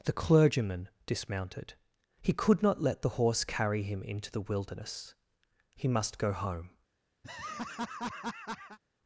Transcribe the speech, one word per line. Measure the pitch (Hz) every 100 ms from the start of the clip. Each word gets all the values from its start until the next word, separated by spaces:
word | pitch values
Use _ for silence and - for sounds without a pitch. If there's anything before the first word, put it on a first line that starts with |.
"The | -
clergyman | - - 160 151 131 104 90 92 _ -
dismounted. | 113 - 98 92 - - - _ _ _ _
He | -
could | - - 208
not | 208 -
let | 143 110
the | 127 -
horse | 117 117
carry | - - 107 107
him | 101 98
into | 113 104 -
the | 113
wilderness. | 98 101 98 98 107 - - _ _ _ _ _ _
He | - 135
must | 117 107 -
go | 107
home. | 92 95 85 90 _ _ _ _ _ - - 1077 1077 - - 240 - 240 - 226 - - 220 392 214 _ _